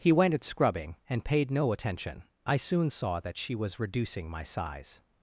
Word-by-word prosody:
He 170 - +7
went 180 +1 +7
at 150 - 0
scrubbing, 90 - +1
and 120 -3 -2
paid 145 -2 +2
no 140 -5 +3
attention. 100 -4 -5 0.2
I 140 - +4
soon 165 +3 +3
saw 90 -9 0
that 85 +1 -9
she 130 - -2
was 105 -5 -4
reducing 100 -6 -2
my 80 -1 -8
size. - - -5
120 Hz, 195 wpm, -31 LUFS, 90-145 Hz, 0.2 s, He